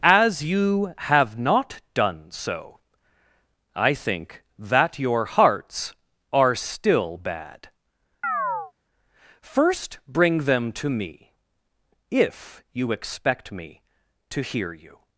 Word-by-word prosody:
As 195 -2 +7
you 200 +1 +1
have 140 -7 +3
not 220 - +1
done 80 -7 -1
so, - - -8 1.0
I - - +4
think - - -6 0.2
that 125 +11 +3
your 120 -4 0
hearts - - +2 0.4
are 130 -2 +5
still 85 -5 0
bad. 90 - -10 1.7
First 340 +7 0
bring 165 +2 +3
them 125 -4 +1
to 145 +6 -4
me, 100 - -7 0.8
if - - -1
you 125 -2 -2
expect 105 - -3
me 85 -6 -13 0.5
to 140 - -4
hear 100 -10 -5
you. 80 0 -24
130 Hz, 105 wpm, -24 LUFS, 105-170 Hz, 1.7 s, As